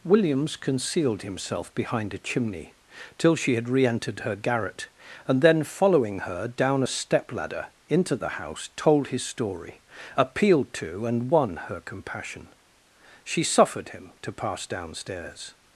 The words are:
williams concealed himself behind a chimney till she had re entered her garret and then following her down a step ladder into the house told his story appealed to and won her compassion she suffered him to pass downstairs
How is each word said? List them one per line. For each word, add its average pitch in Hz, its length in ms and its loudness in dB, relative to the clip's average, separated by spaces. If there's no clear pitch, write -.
williams 160 520 4
concealed 131 640 0
himself 92 540 -6
behind 107 380 -2
a 98 40 -10
chimney 104 580 -4
till 165 180 4
she 135 200 0
had 117 140 -4
re 131 160 4
entered 117 360 -2
her 110 140 -4
garret 110 540 -2
and 131 140 4
then 160 220 8
following 135 560 2
her 92 280 -6
down 135 360 2
a 123 40 2
step - 460 -2
ladder 80 360 -6
into 170 280 2
the 82 140 -6
house 80 460 -10
told 147 320 4
his 127 160 -4
story 92 580 -8
appealed 165 560 4
to 95 320 -8
and 120 260 -2
won 135 280 2
her 90 240 -10
compassion - 680 -12
she - 180 -2
suffered - 460 4
him 90 320 -16
to - 100 -8
pass 104 360 -6
downstairs 85 880 -10